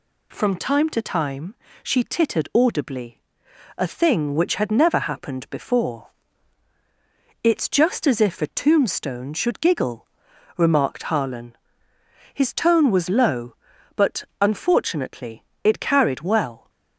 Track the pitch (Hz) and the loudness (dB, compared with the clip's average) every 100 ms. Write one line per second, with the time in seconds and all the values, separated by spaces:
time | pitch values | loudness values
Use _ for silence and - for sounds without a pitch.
0 | _ _ _ - 202 180 - 285 311 233 | _ _ _ -2 -2 -2 0 0 2 -2
1 | - 175 143 135 170 - _ - - 254 | -2 -2 -2 -4 -10 -14 _ -16 -2 -2
2 | - - 339 170 - 240 247 160 143 131 | -2 -2 0 0 0 2 2 0 -6 -10
3 | 120 _ _ _ _ - - - 180 - | -10 _ _ _ _ -20 -20 -4 -4 0
4 | 339 196 147 143 170 - 202 220 330 147 | 2 2 0 -2 -2 -2 0 2 2 2
5 | - 135 - 131 - 135 - 247 156 113 | -4 -8 -8 -8 -8 -10 -2 -2 -2 -6
6 | - _ _ _ _ _ _ _ _ _ | -16 _ _ _ _ _ _ _ _ _
7 | _ _ _ _ 226 - - - 330 - | _ _ _ _ 0 0 -2 2 2 2
8 | 285 233 208 - 151 - 294 320 240 - | 0 2 0 0 -6 0 2 4 2 -2
9 | 147 123 131 151 233 - 349 349 135 117 | -6 -6 -6 -4 -4 0 0 2 0 -4
10 | _ _ _ _ - - 165 156 139 - | _ _ _ _ -16 0 4 4 2 -4
11 | - 156 135 120 120 _ _ _ _ _ | -2 -2 -2 -6 -12 _ _ _ _ _
12 | _ _ - - 269 - 339 339 285 190 | _ _ -20 -2 -2 0 2 4 4 2
13 | 170 220 220 123 120 _ _ _ _ - | 2 2 2 0 -8 _ _ _ _ 0
14 | 202 - - _ 208 208 - - - 160 | 0 0 -14 _ 0 2 2 2 2 -4
15 | 131 - 120 110 _ _ 214 214 - 277 | -6 -8 -12 -12 _ _ 0 0 0 2
16 | 156 127 165 220 135 113 _ _ _ | 2 -2 -2 0 -2 -8 _ _ _